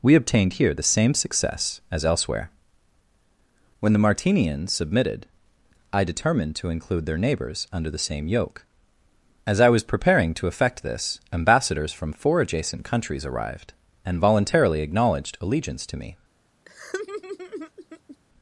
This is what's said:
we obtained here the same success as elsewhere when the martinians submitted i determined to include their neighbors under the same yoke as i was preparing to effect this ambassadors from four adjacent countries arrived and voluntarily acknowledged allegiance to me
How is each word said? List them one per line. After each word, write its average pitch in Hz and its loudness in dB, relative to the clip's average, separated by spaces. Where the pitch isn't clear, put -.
we 139 8
obtained 104 4
here 90 2
the - -6
same 117 4
success - -4
as 80 -2
elsewhere 78 0
when 107 2
the 104 6
martinians 104 2
submitted 85 -2
i 98 2
determined 87 -2
to 90 -6
include 82 -4
their 78 -2
neighbors 98 -4
under 80 -4
the 76 -8
same 76 -6
yoke 104 -4
as 104 0
i 120 8
was 117 4
preparing 101 2
to - -4
effect - -2
this - -6
ambassadors 80 2
from 78 -8
four 160 0
adjacent 82 -4
countries 76 -4
arrived 62 -8
and 90 -2
voluntarily 101 4
acknowledged 82 0
allegiance 120 -4
to - -10
me 60 -14